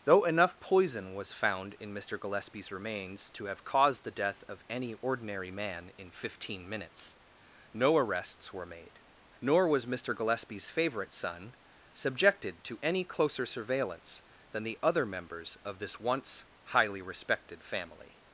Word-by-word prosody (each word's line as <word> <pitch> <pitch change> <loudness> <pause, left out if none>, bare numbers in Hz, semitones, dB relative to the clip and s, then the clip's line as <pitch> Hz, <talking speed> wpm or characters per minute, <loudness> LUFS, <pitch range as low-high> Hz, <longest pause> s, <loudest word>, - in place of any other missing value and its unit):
Though 205 - +9
enough 170 +2 +6
poison 180 - +3
was 100 -1 -5
found 100 +1 0
in 105 -1 -11
Mister 100 -1 -5
Gillespie's 100 0 -5
remains 100 -1 -6
to - - -9
have - - -6
caused 135 -2 +5
the - - -9
death 100 -1 -1
of - - -12
any 120 0 -4
ordinary 105 -7 -3
man 95 -2 -6
in 95 -2 -15
fifteen 90 +2 -7
minutes, 100 -4 -7 0.6
no - - +5
arrests - - +1
were 90 -2 -8
made, 85 -1 -16 0.4
nor 185 -1 +6
was 140 -6 +3
Mister 125 0 -2
Gillespie's 110 -2 -1
favourite 160 -1 0
son 95 +8 -4 0.4
subjected 135 - +3
to - - -7
any 180 +5 +2
closer 150 -6 +1
surveillance 130 +2 -2 0.3
than 110 0 -4
the 115 0 -4
other 160 -1 +5
members 85 -5 -7
of - - -7
this - - -5
once - - -1 0.2
highly 100 -2 +4
respected 90 0 -2
family. - - -7
105 Hz, 150 wpm, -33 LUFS, 95-130 Hz, 0.6 s, Though